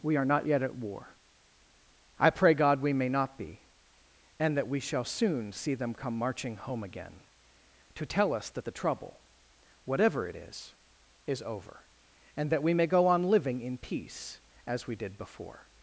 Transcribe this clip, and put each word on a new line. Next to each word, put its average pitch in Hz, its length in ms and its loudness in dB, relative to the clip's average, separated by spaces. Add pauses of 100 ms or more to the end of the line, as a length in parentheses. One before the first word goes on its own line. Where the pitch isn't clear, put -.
We 156 160 2
are 139 80 2
not 147 200 4
yet 143 180 2
at 131 120 -4
war. 104 400 -8 (1040)
I 151 100 8
pray 170 240 6
God 143 280 4
we 143 120 2
may 131 160 2
not 135 280 -2
be, 82 240 -10 (760)
and 156 180 2
that 127 100 0
we 135 120 -2
shall 127 240 -2
soon 127 480 0
see - 220 -4
them 120 200 -4
come 117 240 -6
marching 120 380 -4
home 117 280 -8
again 87 380 -12 (760)
to 160 100 -8
tell 185 280 0
us 110 180 -4
that - 160 -8
the 117 60 -6
trouble, - 500 -4 (640)
whatever 135 420 2
it 87 80 -8
is, - 400 -14 (520)
is 135 160 -2
over, - 420 -10 (500)
and 147 160 -2
that 147 120 2
we 165 100 4
may 170 140 4
go 180 200 6
on 175 160 4
living 143 380 2
in 127 160 -6
peace - 640 -10 (260)
as 123 200 -4
we 120 80 -4
did 101 220 -8
before." - 520 -14 (140)